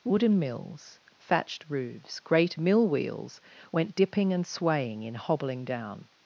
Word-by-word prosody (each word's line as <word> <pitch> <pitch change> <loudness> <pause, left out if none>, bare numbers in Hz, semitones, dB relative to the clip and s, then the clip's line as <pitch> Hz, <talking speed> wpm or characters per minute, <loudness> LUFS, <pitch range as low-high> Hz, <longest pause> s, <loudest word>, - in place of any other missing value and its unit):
Wooden 215 -3 +4
mills, 150 +3 -7 0.2
thatched - - -1
roofs, 135 -4 -7
great 165 +1 +3
mill 195 +8 +5
wheels, - - -4 0.3
went 165 +2 -1
dipping 195 +1 +3
and 180 -1 0
swaying 140 -12 -1
in 115 +1 -9
hobbling 130 0 -3
down. 120 -5 -7
165 Hz, 135 wpm, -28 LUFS, 125-185 Hz, 0.3 s, mill